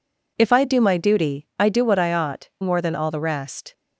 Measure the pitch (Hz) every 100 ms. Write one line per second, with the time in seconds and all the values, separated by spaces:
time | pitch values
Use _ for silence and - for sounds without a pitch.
0 | _ _ _ - 226 247 269 254 220 180
1 | 208 208 151 139 _ - 208 233 240 190
2 | 175 170 151 - - _ 190 175 165 160
3 | 156 151 160 147 135 - - _ _